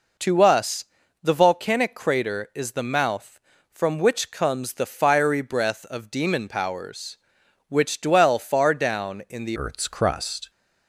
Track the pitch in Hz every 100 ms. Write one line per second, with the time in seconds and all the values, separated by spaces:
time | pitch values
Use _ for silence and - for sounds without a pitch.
0 | _ _ - 175 196 131 - - - _
1 | _ _ 156 151 180 175 - 226 233 -
2 | - 131 110 101 107 - 123 - 120 143
3 | 131 101 - _ _ _ _ - 165 156
4 | 202 - - - 156 127 127 - 123 -
5 | 143 147 147 143 131 127 110 110 - 123
6 | 110 131 170 160 101 104 92 92 92 -
7 | - - _ _ _ _ _ 143 147 -
8 | 151 180 160 120 - 139 147 151 135 107
9 | 98 98 - 120 113 113 69 - - -
10 | 104 - - - - _ _ _